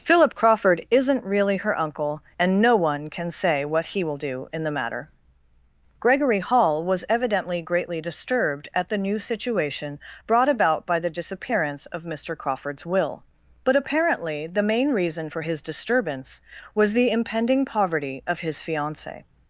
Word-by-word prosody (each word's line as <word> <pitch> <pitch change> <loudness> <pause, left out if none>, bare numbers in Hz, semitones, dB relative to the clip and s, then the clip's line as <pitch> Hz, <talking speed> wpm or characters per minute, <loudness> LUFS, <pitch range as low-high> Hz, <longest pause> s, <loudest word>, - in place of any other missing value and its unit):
"Philip 335 -3 +6
Crawford 215 -6 +4
isn't 265 +1 +3
really 200 0 +1
her 210 +3 -1
uncle, 150 -1 -3 0.2
and 185 +2 +3
no 235 +2 +6
one 155 -5 -1
can 170 +2 -6
say 160 -4 +1
what 160 +3 -1
he 195 - -2
will 150 -3 -4
do 135 -2 -7
in 160 0 -5
the 155 -1 -2
matter." 115 - -5 0.9
Gregory 250 -3 +4
Hall 180 -7 +3
was 185 0 0
evidently 205 -7 0
greatly 175 0 -2
disturbed 165 - -1
at 180 0 -1
the 215 - -1
new 200 +2 -2
situation 170 - -2 0.3
brought 235 +3 +4
about 205 - +2
by 170 -1 0
the 175 - -1
disappearance 170 - -3
of 170 -1 -10
Mister 165 0 -6
Crawford's 140 +2 -6
will. 185 +2 -1 0.4
But 260 - +4
apparently 275 - 0
the 205 +5 -1
main 235 +7 +2
reason 170 - -1
for 155 +2 -7
his 160 -2 -2
disturbance 155 - -1 0.3
was 210 -1 +4
the 245 +2 +3
impending 230 +4 +1
poverty 160 - -2
of 175 0 -2
his 160 -3 +1
fiancee. 155 -2 -5
175 Hz, 160 wpm, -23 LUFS, 155-225 Hz, 0.9 s, Philip